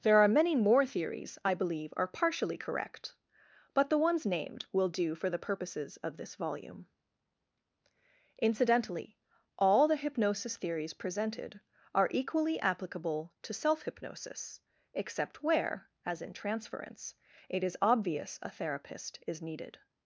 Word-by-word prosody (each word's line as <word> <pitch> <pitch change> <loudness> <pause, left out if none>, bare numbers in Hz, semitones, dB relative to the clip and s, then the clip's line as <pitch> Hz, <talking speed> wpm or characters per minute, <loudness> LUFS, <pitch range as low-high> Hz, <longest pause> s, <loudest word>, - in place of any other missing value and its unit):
There 215 -1 +8
are 210 0 +10
many 310 +9 +5
more 240 +3 +7
theories 245 -11 -5
I 195 - +5
believe 170 -4 -3
are 185 - +1
partially 330 - 0
correct, - - -5 0.6
but 280 +1 +4
the 305 - +5
ones 330 -1 +3
named 175 -7 -2
will 190 -1 +3
do 170 -2 0
for 175 +4 -1
the 175 - -1
purposes 180 -7 -5
of - - -6
this - - -10
volume. - - -6 1.5
Incidentally, 225 -3 +2 0.4
all 200 +9 +8
the 315 0 +3
hypnosis 230 -6 0
theories 160 -2 -3
presented 210 +2 -4 0.3
are 195 0 +5
equally 315 +4 +1
applicable 175 -3 -2
to 215 - -6
self 310 +6 +1
hypnosis - - -9 0.3
except - - -4
where, 320 +1 +1 0.2
as 175 -1 -3
in - - -9
transference, 215 +2 -6 0.3
it 185 0 -2
is 185 -1 -1
obvious 205 -8 +2
a - - -6
therapist - - -7
is 165 - -5
needed. 160 -1 -9
205 Hz, 140 wpm, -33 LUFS, 175-265 Hz, 1.5 s, are